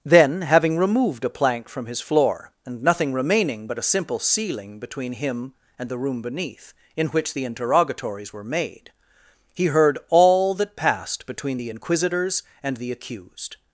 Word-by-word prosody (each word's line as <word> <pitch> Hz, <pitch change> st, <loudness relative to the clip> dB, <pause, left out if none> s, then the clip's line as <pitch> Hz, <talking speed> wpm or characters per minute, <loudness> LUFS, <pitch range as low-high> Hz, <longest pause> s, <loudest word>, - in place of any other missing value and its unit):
Then, 160 Hz, +1 st, +7 dB
having 165 Hz, 0 st, +4 dB
removed 195 Hz, -, +1 dB
a -, -, 0 dB
plank 125 Hz, -5 st, -1 dB
from 130 Hz, -3 st, -8 dB
his 120 Hz, +1 st, -5 dB
floor, 155 Hz, -2 st, +1 dB
and 125 Hz, -3 st, -10 dB
nothing 165 Hz, -2 st, +2 dB
remaining 130 Hz, -, 0 dB
but -, -, -7 dB
a -, -, 0 dB
simple 195 Hz, -3 st, 0 dB
ceiling 105 Hz, -, -1 dB
between 125 Hz, 0 st, -8 dB
him 130 Hz, -1 st, -6 dB, 0.2 s
and 125 Hz, 0 st, -8 dB
the 125 Hz, -, -5 dB
room 130 Hz, -2 st, -4 dB
beneath, 120 Hz, +10 st, -8 dB, 0.2 s
in 160 Hz, 0 st, 0 dB
which 155 Hz, -1 st, -1 dB
the 135 Hz, -, -4 dB
interrogatories 115 Hz, -4 st, -1 dB
were 105 Hz, -1 st, -13 dB
made, -, -, -5 dB, 0.6 s
he 180 Hz, -, 0 dB
heard 155 Hz, -2 st, +4 dB
all 185 Hz, +3 st, +6 dB
that 205 Hz, +1 st, -4 dB
passed -, -, -1 dB
between 135 Hz, -3 st, -5 dB
the 120 Hz, -2 st, -7 dB
inquisitors 180 Hz, +10 st, -1 dB, 0.2 s
and 135 Hz, -2 st, -4 dB
the 125 Hz, +1 st, -7 dB
accused. 115 Hz, -6 st, -10 dB
140 Hz, 165 wpm, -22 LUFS, 120-175 Hz, 0.6 s, Then